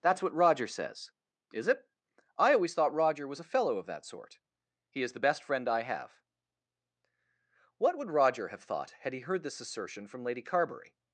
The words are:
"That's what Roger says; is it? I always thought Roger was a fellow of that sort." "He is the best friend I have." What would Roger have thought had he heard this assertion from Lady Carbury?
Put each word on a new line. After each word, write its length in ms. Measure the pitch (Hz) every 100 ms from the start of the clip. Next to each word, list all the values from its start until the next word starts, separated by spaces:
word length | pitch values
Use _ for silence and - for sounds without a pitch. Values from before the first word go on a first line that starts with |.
"That's 200 | 170 185
what 120 | 185
Roger 340 | 156 175 143 110
says; 440 | - 76 - - _ _ _ _
is 140 | - 196
it? 220 | - _ _ _ _ _ -
I 160 | 233
always 200 | 262 175
thought 200 | - 147
Roger 340 | 151 160 147 139
was 120 | 143
a 40 |
fellow 340 | 170 262 196 104
of 80 | 87
that 200 | 76 -
sort." 340 | - - - _ _ _ _ _
"He 120 | 135
is 100 | 123
the 80 | -
best 240 | 139 147
friend 240 | - 135 120
I 140 | 117
have." 400 | 123 90 - _ _ _ _ _ _ _ _ _ _ _ _ _ _ _ _ _
What 200 | 262 349
would 140 | 240
Roger 380 | 151 131 123 90
have 140 | 101
thought 280 | - 78 71 -
had 120 | 135
he 80 | 131
heard 220 | 127 185
this 160 | 151 -
assertion 480 | 123 - 95 107 101
from 160 | 127
Lady 180 | 123 123
Carbury? 540 | - 175 165 - - _ _